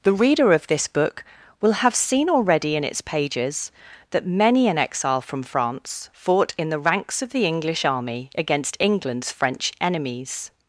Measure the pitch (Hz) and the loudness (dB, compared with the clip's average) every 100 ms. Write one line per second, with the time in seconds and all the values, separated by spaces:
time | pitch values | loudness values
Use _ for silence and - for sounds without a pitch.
0 | 196 196 247 302 247 156 - 151 - 147 | 2 4 4 6 6 4 2 -2 -2 0
1 | 151 - - - - _ 214 208 247 - | -2 -4 -20 -20 -20 _ 0 2 2 2
2 | - 262 320 302 190 156 151 151 143 - | 0 0 2 2 2 2 0 -2 -4 -6
3 | - 156 143 127 127 147 - _ - - | -6 -4 -2 -2 -4 -6 -10 _ -20 -20
4 | _ 180 185 185 220 254 247 160 135 - | _ -4 0 2 4 4 4 2 -2 -2
5 | 139 131 - 135 127 139 120 131 - - | -2 -2 -4 -8 -4 -2 -2 -4 -12 -12
6 | - _ - 185 - - 160 156 156 185 | -14 _ 2 2 2 -2 -4 0 0 -2
7 | - - 247 269 185 165 156 160 151 131 | -4 -8 -4 -2 0 0 -2 -2 0 -2
8 | 123 120 131 - 160 147 135 - 202 202 | -4 -8 -8 -6 -2 -2 -2 0 0 2
9 | 131 123 - - 131 127 - - 180 175 | 0 -4 -6 -2 -2 -2 -6 -2 -2 -2
10 | 135 123 131 - - _ | -4 -6 -8 -12 -12 _